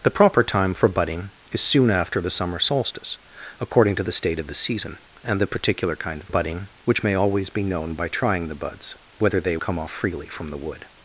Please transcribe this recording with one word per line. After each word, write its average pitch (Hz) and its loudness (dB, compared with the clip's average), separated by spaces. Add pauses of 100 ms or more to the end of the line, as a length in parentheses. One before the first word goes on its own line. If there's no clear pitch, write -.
The - 4
proper - 6
time 95 2
for 104 4
budding 85 -2 (220)
is - 0
soon 127 6
after 92 0
the 87 -2
summer 87 0
solstice, - -2 (400)
according 110 2
to 98 -4
the 95 -2
state 82 -2
of 78 -8
the 73 -8
season, - -4 (260)
and 101 -2
the 98 4
particular 92 0
kind 78 -8
of - -12
budding, 87 -2 (180)
which 120 2
may 104 0
always 98 2
be 104 -2
known 82 -2
by 85 -4
trying 90 0
the 76 -8
buds, - -10 (200)
whether 101 2
they 85 0
come 85 -2
off 80 -6
freely 80 -4
from 80 -10
the 71 -8
wood. 73 -10 (200)